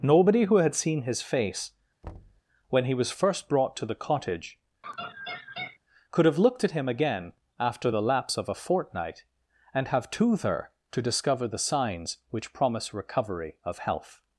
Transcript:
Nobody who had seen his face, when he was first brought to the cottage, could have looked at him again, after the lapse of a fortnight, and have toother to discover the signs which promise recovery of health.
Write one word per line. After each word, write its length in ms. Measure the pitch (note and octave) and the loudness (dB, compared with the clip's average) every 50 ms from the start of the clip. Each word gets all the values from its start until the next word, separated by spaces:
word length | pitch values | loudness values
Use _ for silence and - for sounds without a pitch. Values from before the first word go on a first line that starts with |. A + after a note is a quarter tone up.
| - | 6
Nobody 420 | C3+ D3+ F3 F#3 G3 G#3 A#3+ A3+ | 8 8 8 8 8 6 4 6
who 120 | F#3 A3 | 6 6
had 160 | G3 E3 D#3 - | 6 6 4 2
seen 300 | - - D#3+ D#3 D3+ A#2+ | 2 -2 0 0 0 0
his 180 | B2+ A#2 - | -2 -4 -4
face, 520 | - - - C3+ A2 F#2+ - - - - _ _ _ _ _ _ - - - - - - _ _ _ _ _ _ _ _ | -2 0 0 2 2 0 -2 -6 -10 -10 _ _ _ _ _ _ -16 -14 -14 -14 -20 -20 _ _ _ _ _ _ _ _
when 160 | - C3 B2 | 2 2 2
he 100 | C3 C3 | 2 0
was 160 | B2 A#2+ - | 0 0 -2
first 360 | - - - G3 F3+ - - | 0 0 0 0 0 -2 -4
brought 300 | _ D3 C3+ C3 - - | _ 2 2 2 0 -2
to 80 | - A#2 | -8 -6
the 100 | A2 G#2+ | -6 -6
cottage, 640 | _ - - D3+ C#3+ - - F2+ E2 - - - _ _ _ _ _ - - - F5 F5 E5+ F5 G5+ G#5 G5 F5 F5+ - - - F5+ F5+ F5+ - _ _ _ _ _ _ _ | _ -2 -2 -2 -2 0 -4 -6 -6 -8 -14 -20 _ _ _ _ _ -16 -14 -12 -10 -12 -12 -12 -14 -12 -12 -12 -12 -14 -14 -10 -10 -10 -10 -12 _ _ _ _ _ _ _
could 160 | - F3 D#3+ | 0 4 4
have 140 | E3 D3 D#3+ | 4 4 4
looked 240 | G3+ B3+ B3 - - | 2 2 2 2 -2
at 80 | F#3 | -2
him 180 | - D#3+ C3+ B2+ | 0 -2 -2 -2
again, 440 | A#2+ A#2+ D#3 D3 A2+ F#2+ F2 F2 _ _ _ _ _ - | 0 0 0 0 0 -4 -6 -10 _ _ _ _ _ -2
after 320 | A#2+ B2 A2+ - - B2 | -2 -2 -2 0 0 0
the 120 | A2+ G#2+ | 2 2
lapse 360 | G#2 A#2 C3+ B2+ A#2+ - - A#2 | 2 2 0 0 -2 -2 -6 -4
of 100 | - - | -4 -4
a 60 | G2 | -6
fortnight, 680 | - - - F3+ F#3 C#3+ - - F2+ E2+ E2 - - _ _ _ _ _ _ _ _ _ - - | -8 -2 0 0 0 0 -4 -6 -6 -6 -6 -8 -14 _ _ _ _ _ _ _ _ _ -6 -4
and 140 | C3+ C3+ - | -4 -2 0
have 220 | C#3+ B2+ - - | 0 -2 -2 -2
toother 600 | - - G#3+ A#3+ A3 - - G#2+ E2+ - - - _ _ _ _ | -2 2 2 2 2 2 0 -2 -2 -2 -4 -10 _ _ _ _
to 100 | - C3 | -6 -2
discover 440 | A#2 A#2+ A2+ - - D3 C3+ A#2+ B2 | -2 -2 -2 0 0 0 0 0 -2
the 120 | A2+ G#2 G#2 | -6 -4 -4
signs 580 | - - D#3 C#3+ C3 A2 F#2 E2+ E2 - - _ _ _ | -4 -2 0 0 0 -2 -4 -6 -8 -10 -12 _ _ _
which 240 | - A2 - - _ | -8 -8 -8 -8 _
promise 400 | - C#3+ B2+ A2+ A2 - - - | 0 0 0 0 -2 -6 -8 -8
recovery 640 | G#2 - - - C3+ A#2 G2+ F#2 E2+ E2 D#2 - _ _ | -10 -10 -2 -2 -2 -2 -2 -6 -6 -6 -8 -10 _ _
of 160 | F2+ F2+ - | -8 -8 -6
health. 420 | - A2+ E2+ - - - - _ _ _ _ | -4 -4 -4 -4 -6 -14 -20 _ _ _ _